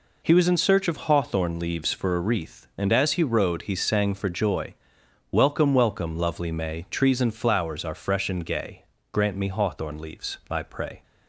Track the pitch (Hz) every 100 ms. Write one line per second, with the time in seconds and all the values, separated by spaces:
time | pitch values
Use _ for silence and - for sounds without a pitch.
0 | _ _ - 175 175 175 - 190 190 147
1 | - 147 131 98 87 82 85 85 - -
2 | 92 87 90 113 - - - - 101 117
3 | 147 - 143 110 92 85 - 95 - 104
4 | 101 98 95 87 107 87 78 - _ _
5 | _ _ _ 95 139 143 147 135 117 101
6 | 82 80 85 82 85 82 80 80 82 -
7 | 135 127 123 107 117 101 82 78 82 78
8 | - 98 - 90 82 78 78 - _ _
9 | _ 104 104 95 98 95 98 - 78 76
10 | 78 - - - _ 80 78 - 76 69
11 | _ _